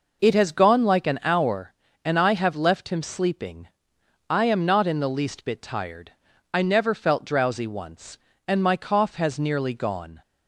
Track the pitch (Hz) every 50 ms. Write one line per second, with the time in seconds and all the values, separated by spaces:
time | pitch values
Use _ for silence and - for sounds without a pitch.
0 | _ _ _ _ - 220 196 208 208 170 156 - 190 202 233 247 240 208 190 185
1 | - 160 139 131 - 151 170 180 156 123 101 95 92 - _ _ _ _ _ _
2 | _ 160 165 170 180 196 220 175 190 180 139 151 156 165 190 - _ - 185 165
3 | 151 - - - 185 180 170 _ - 92 82 82 85 - _ _ _ _ _ _
4 | _ _ _ _ _ _ 156 190 226 240 220 185 170 175 190 208 208 180 156 151
5 | 143 135 131 139 147 135 - - _ 135 113 - - - - 107 95 87 82 85
6 | 87 - _ _ _ _ _ _ _ _ - 180 185 185 190 220 214 226 214 -
7 | - 165 147 131 - - 147 139 127 127 117 120 117 110 104 101 87 82 82 -
8 | - - - _ _ _ _ _ _ - 196 196 190 185 185 180 - - 202 202
9 | 214 208 - - 170 156 127 143 151 151 147 143 135 131 123 117 - 107 98 90
10 | 85 82 82 82 _ _ _ _ _